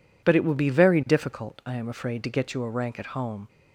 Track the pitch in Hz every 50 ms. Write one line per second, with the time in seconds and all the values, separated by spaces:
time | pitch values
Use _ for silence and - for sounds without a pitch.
0 | _ _ _ _ _ 170 160 160 - 160 147 135 143 143 127 147 180 190 175 160
1 | 135 - 151 147 - 131 - - 113 110 - - _ 123 127 120 113 117 120 -
2 | - 123 117 117 104 123 - 139 127 - - 131 120 113 113 123 123 120 117 -
3 | 107 - - 131 127 117 107 101 101 - _ _ _ _